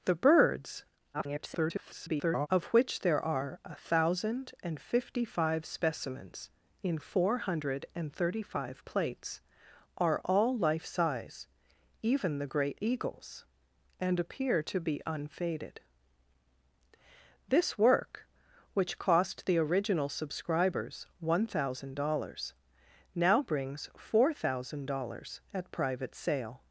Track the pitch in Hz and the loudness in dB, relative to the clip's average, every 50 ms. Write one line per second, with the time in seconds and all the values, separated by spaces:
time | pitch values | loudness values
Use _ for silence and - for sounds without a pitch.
0 | _ - 175 165 - 269 330 330 208 139 131 135 139 - - - - _ _ _ | _ 0 0 6 6 8 8 8 8 6 4 -4 -8 -10 -14 -14 -16 _ _ _
1 | _ _ - 147 - 143 143 147 - - - - 160 151 - - - - - - | _ _ -8 -6 -4 -4 -4 -6 -6 -6 -2 -2 -2 0 -2 -6 -8 -10 -18 -16
2 | - 165 160 147 - 170 165 127 147 - 190 180 - - - 233 254 - - - | -6 -4 -2 0 0 0 0 0 0 2 0 0 0 4 4 4 4 4 -4 -2
3 | - 180 156 - - 160 156 135 139 139 175 - - - 147 - - - 175 165 | 0 2 2 2 0 0 -2 -2 -2 -4 -8 -12 -14 -16 -16 -16 -4 0 2 2
4 | 160 165 180 180 - 214 233 254 262 - - - - 175 160 139 - - - 247 | 4 2 0 0 -2 -4 -4 -4 -8 -10 -16 -8 -6 -6 -6 -6 -4 0 0 0
5 | 247 - _ 247 240 - - - 160 160 160 160 156 - - - - 160 156 - | 0 0 _ -4 -4 -2 0 0 0 2 0 -2 -4 -8 -6 -2 -2 -2 -2 -2
6 | - 135 131 127 95 - - - - - _ _ _ _ _ _ - 180 165 156 | -8 -8 -8 -8 -10 -14 -14 -16 -16 -16 _ _ _ _ _ _ -4 -2 -2 -2
7 | - - - 190 175 196 233 233 - - 175 156 147 139 135 139 - - _ 175 | -6 -2 0 2 2 2 0 0 -2 -2 -2 -2 -2 -2 -4 -4 -6 -8 _ -6
8 | 165 147 - - 175 170 185 220 - - - 151 135 131 165 - _ - - 202 | -6 -6 -2 -2 -2 0 0 -4 -8 -4 -6 -6 -4 -4 -10 -12 _ -4 -2 0
9 | 170 131 - _ - - - - _ _ _ _ - - - - - _ _ - | 0 0 -4 _ -12 -12 -12 -12 _ _ _ _ -20 -20 -20 -20 -20 _ _ 0
10 | 180 165 151 - - - 190 196 220 247 262 226 190 156 156 160 - - - - | 2 2 2 2 2 2 4 4 4 4 2 2 2 2 2 0 -4 -6 0 0
11 | 170 156 135 117 98 147 - - - _ _ _ _ _ _ _ _ _ _ _ | 2 2 2 -2 -6 -8 -14 -18 -20 _ _ _ _ _ _ _ _ _ _ _
12 | - 220 262 269 - 170 147 143 143 135 - 147 139 143 - - - 226 247 233 | 0 0 0 2 2 -2 -2 -2 -4 -2 0 0 0 0 -2 -2 -2 -2 -2 0
13 | - 123 - - - - - - - _ _ _ _ _ _ _ _ _ _ _ | -2 -6 -6 -8 -18 -18 -18 -18 -20 _ _ _ _ _ _ _ _ _ _ _
14 | 180 185 185 175 170 _ - - 262 269 208 160 151 - - 185 165 165 147 139 | 0 0 0 0 0 _ -4 -4 0 2 2 0 0 0 -4 -2 -2 -2 -2 -2
15 | - - 160 147 147 147 - - 180 170 165 147 - 78 _ - _ _ _ _ | -4 -4 -4 -4 -6 -8 -6 -4 -2 -2 -2 -4 -6 -10 _ -16 _ _ _ _
16 | _ _ _ _ _ _ _ _ _ _ _ _ _ _ _ _ _ _ - _ | _ _ _ _ _ _ _ _ _ _ _ _ _ _ _ _ _ _ -20 _
17 | _ - - - - - - _ _ - - 349 - - - - 208 247 233 - | _ -20 -20 -20 -20 -20 -20 _ _ 2 2 2 2 2 0 4 6 6 6 4
18 | - _ - - - _ _ _ _ _ _ - - _ _ 196 185 - - _ | 2 _ -16 -18 -18 _ _ _ _ _ _ -20 -20 _ _ -2 -2 -2 -4 _
19 | - 202 170 170 190 - - - - - 175 165 160 147 170 196 202 - 190 160 | 2 4 6 6 4 2 -6 -6 0 2 2 2 4 2 2 0 2 0 0 0
20 | 139 143 - - 156 147 - - - - 160 165 180 190 147 117 110 139 - - | 0 -2 -4 -6 -6 -6 -8 -10 -4 0 2 2 2 2 2 -2 -4 -4 -10 -16
21 | - _ _ _ 165 156 165 185 226 220 - 165 139 135 127 - - 135 131 139 | -18 _ _ _ 0 2 2 2 2 0 0 -2 0 0 -4 -6 -8 -8 -4 -2
22 | 143 151 156 143 104 90 - - - - - _ _ _ _ _ _ _ - - | -2 0 0 0 -2 -4 -8 -10 -12 -12 -12 _ _ _ _ _ _ _ -20 -20
23 | _ _ _ 170 170 180 202 262 277 - 160 139 135 135 139 151 - - - - | _ _ _ 2 4 6 6 4 4 0 -2 -2 -2 -4 -6 -8 -12 -14 -16 -20
24 | - - - 214 247 330 294 - - 143 131 127 127 - - 143 139 131 139 135 | -8 2 4 4 4 4 2 0 -2 -2 -2 -2 -4 -6 -8 -6 -4 -4 -4 -4
25 | 127 107 110 - - - - - _ _ - 190 175 - - - 151 131 131 127 | -4 -6 -8 -10 -10 -14 -16 -16 _ _ -8 -8 -8 -6 -4 -2 0 0 0 -2
26 | 135 - - - - 180 151 135 117 110 123 - _ _ | -4 -8 -8 -4 -2 -2 0 0 -2 -6 -10 -14 _ _